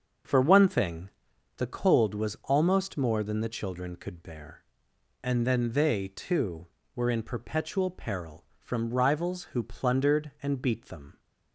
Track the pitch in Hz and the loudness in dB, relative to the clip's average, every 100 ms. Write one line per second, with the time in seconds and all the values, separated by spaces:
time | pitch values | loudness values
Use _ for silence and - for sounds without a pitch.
0 | _ _ - 135 135 196 196 143 90 82 | _ _ 0 2 8 8 8 4 0 -4
1 | 92 _ _ _ _ - 127 - 190 143 | -12 _ _ _ _ -6 -6 0 4 4
2 | 107 104 107 - - 139 170 190 190 - | 4 0 -4 -6 0 2 4 2 0 -2
3 | 127 110 104 107 113 - 98 87 90 87 | 0 0 0 -2 -4 -4 -6 -4 -8 -8
4 | - 85 - 78 76 - _ _ _ _ | -10 -10 -14 -12 -14 -18 _ _ _ _
5 | _ _ 127 123 120 127 120 123 151 104 | _ _ -2 0 0 0 0 0 0 0
6 | 98 - - 175 104 82 82 _ _ - | -4 -10 -2 -2 0 -4 -14 _ _ -2
7 | 120 117 110 120 - 156 160 190 185 185 | 0 0 -4 -8 -4 -4 -2 -2 -2 -4
8 | - 95 82 - _ _ - 120 117 123 | -6 -4 -6 -14 _ _ -6 -4 0 2
9 | 131 151 175 180 - 123 113 - 127 131 | 2 2 -2 -6 -4 -4 -4 -2 0 2
10 | 143 151 147 _ 143 135 131 117 - 80 | 4 2 -2 _ -4 0 0 -2 -6 -14
11 | 71 - _ _ _ | -14 -20 _ _ _